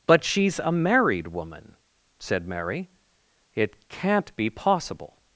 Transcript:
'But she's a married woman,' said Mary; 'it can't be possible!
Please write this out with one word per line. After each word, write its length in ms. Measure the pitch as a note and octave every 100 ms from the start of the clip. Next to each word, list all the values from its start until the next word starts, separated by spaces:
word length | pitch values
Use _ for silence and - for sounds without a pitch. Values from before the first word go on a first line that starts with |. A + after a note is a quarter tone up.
| -
'But 160 | E3
she's 360 | - G3+ G3 -
a 120 | D#3+
married 560 | E3+ E3+ B3+ G3+ F#2 E2
woman,' 480 | E2+ D#2+ D2+ - - _ _ _ _
said 280 | - F#2+ F2
Mary; 420 | F2 E2+ C#3 F#3 _ _ _ _ _ _
'it 340 | - G#2+ - _
can't 460 | - F#3 G#3 -
be 140 | - A2
possible! 720 | - G3 F#3 - D#2 - _ _